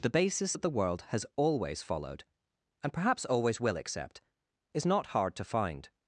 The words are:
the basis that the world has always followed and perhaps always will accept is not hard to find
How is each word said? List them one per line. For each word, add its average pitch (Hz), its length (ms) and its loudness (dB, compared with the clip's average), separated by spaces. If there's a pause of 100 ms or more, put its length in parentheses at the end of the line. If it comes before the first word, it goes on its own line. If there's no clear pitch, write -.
the 127 80 2
basis 185 460 2
that - 100 -4
the 175 80 2
world 92 380 2
has 110 260 -2
always 135 480 2
followed 73 400 -6 (640)
and 143 80 -2
perhaps 214 320 -2
always 120 340 2
will 110 180 2
accept - 440 -8 (520)
is 156 140 -2
not 196 200 2
hard 95 280 0
to - 80 -8
find 87 460 -2 (180)